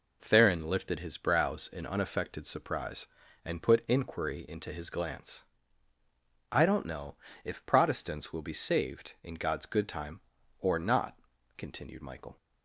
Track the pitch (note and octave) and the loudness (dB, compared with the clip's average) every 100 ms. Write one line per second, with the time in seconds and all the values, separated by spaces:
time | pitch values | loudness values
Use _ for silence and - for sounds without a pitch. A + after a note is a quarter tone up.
0 | _ _ - A2 A2 E2+ D#2+ F#2+ - E2+ | _ _ 6 8 8 6 0 -2 0 -4
1 | D#2+ - - E2+ D2 D2+ - - D#2+ G2+ | -4 -4 0 2 2 0 -4 -4 -4 -2
2 | F#2+ - F2+ - D2+ - - D#2 A#1+ - | 0 -2 -4 -6 -6 -6 -4 -4 -4 -8
3 | - _ - _ - E2+ - A#2 - C3 | -10 _ -20 _ -8 -2 4 4 6 0
4 | A#2+ - D#2 D2 - E2 - D#2+ E2 F2 | 0 -4 -4 -4 -8 -8 -6 -6 -4 -4
5 | E2+ D#2+ - - _ _ _ _ _ _ | -4 -6 -10 -12 _ _ _ _ _ _
6 | _ _ _ _ _ A#2 E3+ G3+ - D#2 | _ _ _ _ _ 4 4 2 -2 -8
7 | D2 - - - - - - C3 D#3+ B2+ | -8 -14 -20 -10 -10 -8 4 4 4 0
8 | - D2+ - D#2+ D#2 D#2 - E3+ C2 C#2+ | -2 -6 -4 -6 -4 -2 2 2 0 -8
9 | - - - E2 D#2+ D#2 - G#2+ G2+ D#2+ | -16 -14 -12 -4 -2 -2 0 0 0 -6
10 | D2+ F#2 _ _ _ _ F#2+ E2 F2+ B2 | -8 -12 _ _ _ _ 0 0 2 2
11 | - - _ _ _ - C#2+ - C#2 C#2+ | 0 -10 _ _ _ -12 -10 -10 -12 -12
12 | C#2 C2 - - _ _ | -12 -12 -14 -18 _ _